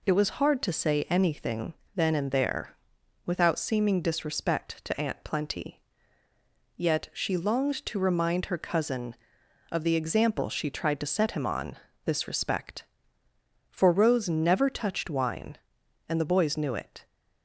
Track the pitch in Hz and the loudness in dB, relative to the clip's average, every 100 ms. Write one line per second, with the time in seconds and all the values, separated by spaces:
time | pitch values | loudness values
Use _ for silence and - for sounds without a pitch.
0 | - 226 202 - 285 277 - - 160 147 | 2 2 2 2 2 2 -2 -2 0 0
1 | - 180 185 151 139 113 110 - _ - | 2 2 2 0 -4 -4 -6 -10 _ 0
2 | 160 156 139 135 104 - - _ _ _ | 2 2 2 0 0 -2 -6 _ _ _
3 | _ _ - 180 170 - - 214 208 185 | _ _ -6 2 2 2 -2 0 2 2
4 | 165 160 156 - - 151 - - - - | 0 -4 -6 -4 -2 -2 -4 -18 -8 -4
5 | 147 - - 151 147 - - - _ _ | -4 -6 -4 -4 -4 -8 -10 -14 _ _
6 | _ _ _ _ _ _ _ - 170 156 | _ _ _ _ _ _ _ -2 0 0
7 | - - - 180 190 240 277 277 - 196 | -2 -8 -2 0 2 0 0 -2 -4 0
8 | 185 175 170 175 - 170 - 165 151 127 | 2 2 2 0 -2 -6 -2 -2 0 -4
9 | 120 - _ _ _ _ _ 170 160 165 | -4 -10 _ _ _ _ _ -2 0 0
10 | 160 214 226 175 - - 143 - 156 147 | 2 2 2 2 -4 -4 -6 -2 -2 -2
11 | 143 - 214 - 120 67 71 - _ _ | -4 0 0 0 -2 -2 -6 -10 _ _
12 | - 151 - - - 107 - - - _ | -4 -4 -4 -6 -2 -4 -4 -16 -18 _
13 | _ _ _ _ _ _ _ - 185 175 | _ _ _ _ _ _ _ 2 4 6
14 | 226 247 190 160 165 190 269 269 208 - | 4 4 2 0 2 4 2 0 -4 -4
15 | - 139 127 90 - - _ _ _ _ | -4 0 0 -2 -10 -14 _ _ _ _
16 | - 165 156 185 156 156 147 107 - - | -4 -2 2 2 2 0 -2 -2 -6 -20
17 | _ _ _ _ | _ _ _ _